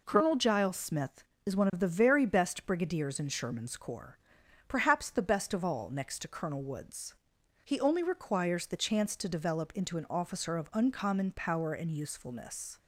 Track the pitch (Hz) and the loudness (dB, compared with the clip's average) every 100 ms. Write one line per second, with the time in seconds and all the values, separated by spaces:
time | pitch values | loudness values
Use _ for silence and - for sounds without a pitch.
0 | - 302 320 285 233 202 196 185 - 156 | 6 4 6 4 2 4 2 0 -4 -2
1 | - - _ _ - 190 196 180 190 170 | -2 -8 _ _ -2 2 2 2 0 4
2 | 240 285 247 190 180 - - 180 175 165 | 6 6 6 4 2 -2 -4 -2 0 -2
3 | 143 135 147 - 120 117 117 - - 117 | -2 -4 -4 -4 -4 -4 -6 -8 -8 -10
4 | - - _ - _ - _ 262 302 294 | -12 -20 _ -20 _ -20 _ 2 4 2
5 | - - 190 196 - 190 180 131 90 139 | 2 -2 2 0 0 -2 -2 -2 -4 -6
6 | 131 - 170 - 165 139 135 127 - - | -6 -8 -10 -6 -6 -4 -6 -8 -10 -12
7 | - - _ _ _ _ - 277 277 339 | -14 -16 _ _ _ _ -4 2 4 4
8 | 339 359 - 190 175 175 - 175 - 214 | 0 -2 0 2 2 0 -2 -4 0 2
9 | 208 - 185 165 170 160 156 - 185 170 | 2 -2 -4 -2 0 -2 -2 -4 -4 -4
10 | 151 165 175 185 - 165 156 220 254 - | -4 -4 -4 -6 -4 -4 -2 2 2 2
11 | 202 196 190 - - 165 160 156 165 151 | 0 0 0 -2 -2 0 -2 -2 -4 -4
12 | 151 - 127 120 - - - - | -6 -8 -10 -10 -10 -12 -12 -14